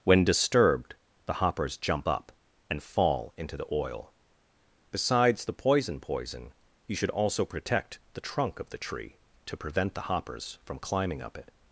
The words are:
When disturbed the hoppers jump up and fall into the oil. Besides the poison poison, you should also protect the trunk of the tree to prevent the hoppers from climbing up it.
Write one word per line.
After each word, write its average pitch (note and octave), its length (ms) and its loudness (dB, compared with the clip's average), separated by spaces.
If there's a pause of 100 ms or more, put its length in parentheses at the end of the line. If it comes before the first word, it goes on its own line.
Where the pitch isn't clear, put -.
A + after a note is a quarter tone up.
When F#2 200 8
disturbed F2 720 4 (320)
the - 60 -4
hoppers E2 440 -2
jump D2+ 320 -2
up - 240 -2 (380)
and D2+ 120 -6
fall C2+ 540 0
into D#2+ 220 -8
the - 120 -6
oil. C2 440 -4 (800)
Besides A#2+ 560 2
the - 80 -4
poison B2+ 460 2
poison, B1+ 520 -8 (340)
you G2 100 -4
should - 140 -2
also G#2 360 0
protect - 520 -4 (160)
the - 80 -10
trunk - 380 -4
of C#2+ 100 -10
the - 80 -10
tree - 380 -10 (320)
to - 100 -8
prevent F#2 380 -2
the - 60 -6
hoppers - 640 -6
from E2+ 140 -10
climbing F#2 460 -4
up A1+ 120 -12
it. - 160 -16 (200)